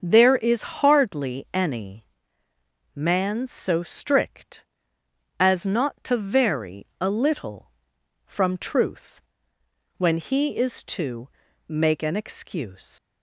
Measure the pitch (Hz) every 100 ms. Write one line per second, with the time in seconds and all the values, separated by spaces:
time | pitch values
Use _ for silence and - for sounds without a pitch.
0 | 175 220 240 269 233 233 - - 285 294
1 | 247 151 135 123 - 180 180 120 98 98
2 | _ _ _ _ _ _ _ _ _ 139
3 | 156 180 196 220 254 - - 170 175 -
4 | - 277 117 - - - _ _ _ _
5 | _ _ _ _ 185 185 196 208 294 -
6 | - 240 196 254 233 139 95 98 - _
7 | 190 208 285 311 110 104 _ _ _ _
8 | _ _ _ - 185 185 - 277 156 -
9 | - - _ _ _ _ _ _ _ _
10 | 180 165 - 269 294 - 254 - - -
11 | 143 117 127 _ _ _ - 151 156 156
12 | 156 185 - - - 175 107 92 - -
13 | _ _